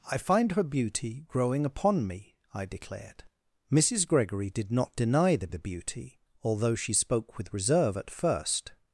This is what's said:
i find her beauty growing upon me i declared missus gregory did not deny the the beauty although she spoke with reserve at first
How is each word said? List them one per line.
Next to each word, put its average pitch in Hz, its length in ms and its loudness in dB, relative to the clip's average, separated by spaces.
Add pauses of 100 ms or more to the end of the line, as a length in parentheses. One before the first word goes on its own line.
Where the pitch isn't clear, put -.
i 135 80 0
find 202 360 2
her 196 100 2
beauty 131 640 -2
growing 127 360 0
upon 147 440 2
me 92 280 -10 (200)
i 101 100 -4
declared - 580 -12 (460)
missus 170 360 4
gregory 101 440 2
did 104 220 -4
not 123 240 0
deny 147 400 4
the 95 120 -6
the 85 120 -8
beauty 101 640 -10 (220)
although 113 320 2
she 113 200 -4
spoke - 440 0
with - 160 -8
reserve 107 440 2
at - 140 -8
first - 600 -2 (220)